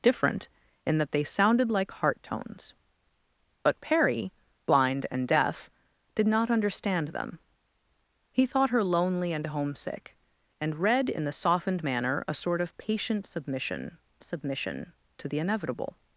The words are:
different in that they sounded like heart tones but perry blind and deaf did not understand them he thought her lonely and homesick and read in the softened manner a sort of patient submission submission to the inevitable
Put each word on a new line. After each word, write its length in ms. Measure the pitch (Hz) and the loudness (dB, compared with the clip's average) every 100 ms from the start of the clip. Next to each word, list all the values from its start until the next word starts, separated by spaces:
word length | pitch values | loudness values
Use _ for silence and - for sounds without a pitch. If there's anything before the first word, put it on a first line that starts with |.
different 460 | 240 262 139 - - _ _ _ | 4 4 0 0 -8 _ _ _
in 120 | - 156 | 0 0
that 140 | 151 | 2
they 120 | 147 | 0
sounded 460 | 147 - 202 240 240 | -2 4 4 4 2
like 220 | 208 196 | 0 -2
heart 300 | - 151 - | 0 0 0
tones 500 | - - - - - _ _ _ _ _ _ _ _ _ | -6 -8 -8 -14 -16 _ _ _ _ _ _ _ _ _
but 180 | 151 - | -2 -2
perry 500 | - 330 202 113 185 _ _ _ | 0 2 4 2 -4 _ _ _
blind 400 | - 143 131 135 131 | 2 4 4 0 -4
and 160 | 131 127 | -4 2
deaf 420 | 156 135 - - _ _ _ _ | 2 2 -2 -16 _ _ _ _
did 120 | - 214 | 0 2
not 240 | 220 226 | 2 2
understand 580 | 226 208 - 202 180 147 | 0 0 -2 -2 0 -2
them 300 | 58 55 165 _ _ _ _ _ _ _ _ _ | -6 -8 -10 _ _ _ _ _ _ _ _ _
he 140 | - | 0
thought 260 | 262 269 269 | 2 2 2
her 120 | 240 | 2
lonely 500 | 190 175 180 180 175 | 4 2 2 0 0
and 140 | 156 151 | -2 -2
homesick 680 | 147 143 143 - - - _ _ _ _ _ | -2 -2 -4 -8 -8 -12 _ _ _ _ _
and 200 | 156 156 | -4 0
read 300 | 196 254 269 | 2 2 0
in 160 | - | -2
the 60 | 147 | -4
softened 540 | - 175 175 185 185 | 0 2 2 0 -2
manner 400 | 151 123 123 135 - | 0 0 0 -2 -4
a 60 | |
sort 280 | 151 175 175 | -4 -2 -2
of 140 | 175 - | -2 -6
patient 480 | - 214 - 214 - | -4 -4 -2 -4 -4
submission 720 | 170 139 135 - 73 - - _ _ | -8 -6 -6 -4 -6 -8 -14 _ _
submission 680 | - 165 135 135 - 69 175 _ _ - | -10 -8 -6 -4 -6 -6 -10 _ _ -12
to 100 | 143 | -6
the 120 | 147 | -4
inevitable 560 | 170 214 151 120 - - _ | -2 -2 -4 -6 -8 -10 _